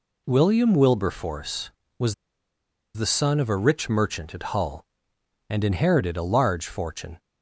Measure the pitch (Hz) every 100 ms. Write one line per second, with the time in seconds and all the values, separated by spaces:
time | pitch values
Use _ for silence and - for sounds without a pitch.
0 | _ _ - 127 180 226 240 170 135 117
1 | 92 - 87 73 76 - - _ _ _
2 | 120 101 _ _ _ _ _ _ _ 107
3 | 110 - 143 147 117 98 117 - - 107
4 | 104 - 80 - - 107 80 78 _ _
5 | _ _ _ _ _ 107 104 87 165 165
6 | 90 85 85 117 123 90 - - 82 -
7 | 82 82 _ _